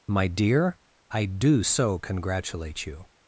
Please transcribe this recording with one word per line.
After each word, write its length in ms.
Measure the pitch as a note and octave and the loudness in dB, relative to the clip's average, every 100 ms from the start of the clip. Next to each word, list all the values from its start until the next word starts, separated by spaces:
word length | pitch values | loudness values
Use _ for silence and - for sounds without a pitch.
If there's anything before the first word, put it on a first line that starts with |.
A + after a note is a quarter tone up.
| - | 0
My 200 | G2+ F#2+ | 0 2
dear, 500 | F2+ G#2 C3+ F3+ F3 _ _ _ | 2 4 4 2 -4 _ _ _
I 140 | A2 | -4
do 380 | G#2+ F#2+ C3+ C#3 | -2 2 4 4
so 380 | F2+ - A#2 F2+ | 2 2 2 0
congratulate 840 | - F#2+ F#2 F#2 - E2+ D#2+ D#2 | -4 -4 -2 -4 -4 -8 -8 -8
you." 240 | - D2+ F2 _ | -10 -12 -18 _